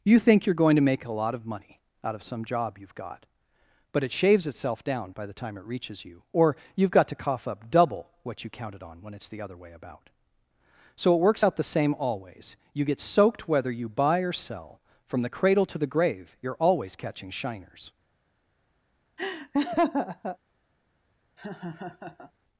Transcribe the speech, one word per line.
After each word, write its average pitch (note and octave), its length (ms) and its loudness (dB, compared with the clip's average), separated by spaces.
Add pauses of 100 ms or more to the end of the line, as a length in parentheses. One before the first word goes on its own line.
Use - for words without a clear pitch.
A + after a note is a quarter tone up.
You A3 140 8
think A3 280 6
you're F#3 100 2
going D#3 220 6
to D3 40 6
make C3+ 240 2
a A#2+ 60 -8
lot A2 240 -2
of A2+ 100 -14
money A2 340 -12 (240)
out A2 120 -4
of G2+ 80 -16
some A2+ 200 -8
job A2+ 360 -4
you've G2 160 -20
got, - 320 -14 (640)
but C#3 120 0
it B2+ 80 -6
shaves F#3+ 360 4
itself B2 360 -6
down A#2 280 -4
by G#2 160 -10
the G2+ 60 -12
time G#2+ 240 -10
it F#2 80 -16
reaches A2+ 380 -10
you; F2 200 -20 (100)
or E3 240 4 (180)
you've F#3 160 4
got F3 180 6
to C#3 60 -6
cough C3 320 -4
up A2 220 -10
double B2 400 2 (140)
what A#2+ 200 -10
you A2+ 60 -10
counted G2+ 320 -10
on E2+ 220 -16
when G#2 100 -14
it's - 160 -14
the G#2+ 120 -12
other F#2 140 -10
way F2 180 -18
about; E2 360 -20 (840)
so - 180 2
it E3 60 4
works G#3+ 260 2
out G3 140 2
the D#3 80 -2
same D3 300 2
always; G2+ 600 -8 (180)
you C#3+ 120 -4
get C#3 160 -2
soaked - 480 2
whether B2+ 240 0
you A#2 160 -6
buy D3 320 2
or F3+ 100 -4
sell, F2+ 480 -10 (260)
from B2 180 -2
the A#2+ 60 -2
cradle F#3+ 360 4
to - 140 -8
the D3+ 80 0
grave C3+ 540 -2
you're B2+ 200 -6
always D#3+ 340 2
catching F#2+ 360 -10
shiners!" - 600 -10 (4000)